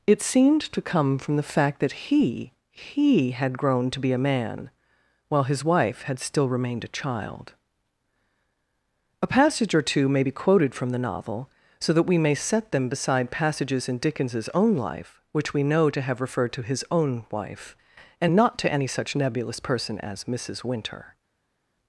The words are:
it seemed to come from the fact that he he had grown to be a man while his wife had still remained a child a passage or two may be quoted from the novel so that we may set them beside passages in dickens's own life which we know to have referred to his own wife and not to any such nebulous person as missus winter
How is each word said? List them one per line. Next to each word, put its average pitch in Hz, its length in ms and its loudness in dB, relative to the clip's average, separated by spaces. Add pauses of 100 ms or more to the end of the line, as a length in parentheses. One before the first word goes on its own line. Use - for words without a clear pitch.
it 208 140 6
seemed 277 400 6
to - 200 -6
come 135 380 2
from 147 180 -2
the 147 120 -2
fact 143 300 2
that 143 120 0
he 165 600 0 (200)
he 240 580 2
had 127 280 -4
grown 127 320 2
to 135 80 -6
be 131 120 0
a 123 60 0
man 123 540 -2 (560)
while 143 160 2
his 135 200 -2
wife 147 400 2
had 135 160 -6
still 139 300 0
remained 123 340 -4
a - 80 -12
child - 640 -8 (1700)
a 185 60 0
passage 262 480 2
or 151 80 6
two 139 260 2
may 139 140 2
be 131 100 0
quoted 190 420 4
from 123 180 -4
the 123 60 -2
novel 113 520 -6 (280)
so - 140 -2
that 160 160 4
we 180 100 4
may 151 160 4
set 220 380 -2
them 131 160 0
beside 127 440 -2
passages 139 580 -2
in 123 80 -2
dickens's 123 560 -2
own 196 240 4
life 92 420 -8 (140)
which 151 180 -2
we 143 120 0
know 151 260 4
to 143 100 -2
have 127 220 -4
referred 127 320 -2
to 127 80 -8
his 127 280 -4
own 135 400 0
wife - 460 -8 (460)
and 165 120 4
not 220 260 4
to 151 120 0
any 139 160 0
such - 280 -6
nebulous 123 440 -2
person 113 380 -4
as - 280 -10
missus - 380 -8
winter - 520 -8 (720)